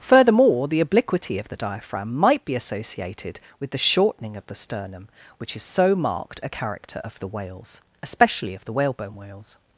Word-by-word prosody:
Furthermore, 245 - +7
the 155 +1 0
obliquity 180 - +1
of - - -9
the - - -10
diaphragm 105 +5 -7
might 265 - +4
be 135 - -4
associated 110 -3 -6 0.2
with 140 - -8
the 135 - -6
shortening 130 - +3
of 100 - -14
the 100 - -12
sternum, 100 -3 -6 0.3
which 115 -1 -7
is 110 - -2
so 185 - +3
marked 165 -6 -4
a - - -7
character - - -8
of - - -14
the 95 - -8
whales, 95 -2 -8 0.2
especially 95 - +2
of 95 - -16
the 115 - -9
whalebone 115 -7 -3
whales. 100 +1 -16
120 Hz, 180 wpm, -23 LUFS, -, 0.3 s, Furthermore